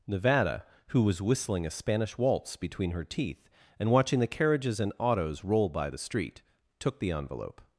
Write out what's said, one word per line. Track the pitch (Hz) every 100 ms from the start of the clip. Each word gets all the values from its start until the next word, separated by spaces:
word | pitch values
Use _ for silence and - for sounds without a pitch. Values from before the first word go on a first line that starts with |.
| -
Nevada, | 98 117 139 90 55 - - -
who | 135
was | 104 90
whistling | 98 131 - 95
a | 82
Spanish | - - 107 110 -
waltz | 127 90 -
between | - 87 - 92
her | 87
teeth, | 78 - 107 67 _ _ _ _
and | 107
watching | 127 131 131
the | 117
carriages | - 156 151 131 107
and | 101 -
autos | 120 107 80 73
roll | 92 110 101
by | 78 73
the | 64
street, | - 117 71 - _ _ _ _
took | 143 -
the | 98
envelope. | 78 69 64 50 - -